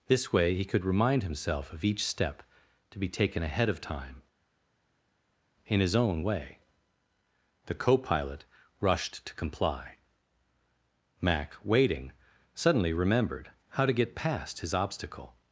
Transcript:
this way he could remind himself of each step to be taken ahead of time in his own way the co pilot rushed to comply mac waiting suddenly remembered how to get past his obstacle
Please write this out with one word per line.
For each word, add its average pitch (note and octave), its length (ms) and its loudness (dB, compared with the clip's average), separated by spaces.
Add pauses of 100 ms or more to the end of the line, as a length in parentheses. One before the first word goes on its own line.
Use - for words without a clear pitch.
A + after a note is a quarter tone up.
this - 260 2
way F2+ 220 4
he F#2+ 100 0
could F#2+ 200 0
remind A2 380 4
himself D2 500 -4
of D#2+ 100 -8
each G#2 220 0
step - 380 -2 (460)
to - 100 -14
be F#2+ 100 -2
taken F#2 340 0
ahead F#2+ 260 0
of F#2 120 -4
time C#2 400 -10 (1400)
in G#2 140 2
his F#2 160 4
own G2 280 2
way F2+ 380 -4 (1040)
the - 80 -6
co B2+ 240 4
pilot C#2+ 480 -2 (340)
rushed - 460 0
to - 80 -14
comply - 640 -4 (1200)
mac D#2 420 0
waiting G2+ 520 2 (400)
suddenly G2 400 2
remembered F2+ 560 0 (200)
how C3+ 140 0
to C3 80 2
get A#2 240 0
past C#3 440 -6
his F2 140 -6
obstacle - 600 -6 (160)